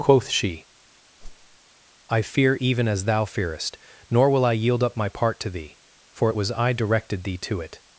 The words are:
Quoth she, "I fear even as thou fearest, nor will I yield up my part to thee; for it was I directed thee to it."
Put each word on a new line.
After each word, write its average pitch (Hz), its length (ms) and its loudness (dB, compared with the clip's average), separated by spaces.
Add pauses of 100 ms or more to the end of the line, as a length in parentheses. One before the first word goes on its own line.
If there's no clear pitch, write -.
Quoth 135 280 4
she, - 360 -4 (1500)
"I 117 100 2
fear 135 400 2
even 123 260 0
as 98 180 -2
thou 110 200 2
fearest, 85 540 -6 (320)
nor 123 180 4
will 135 160 2
I 120 80 4
yield 117 300 0
up 120 160 -2
my 104 100 -2
part 113 320 -2
to 104 100 -6
thee; 82 280 -12 (320)
for - 180 0
it 110 80 0
was 104 180 -2
I 120 220 0
directed 107 500 -2
thee 92 140 -6
to 92 240 -6
it." - 220 -14 (160)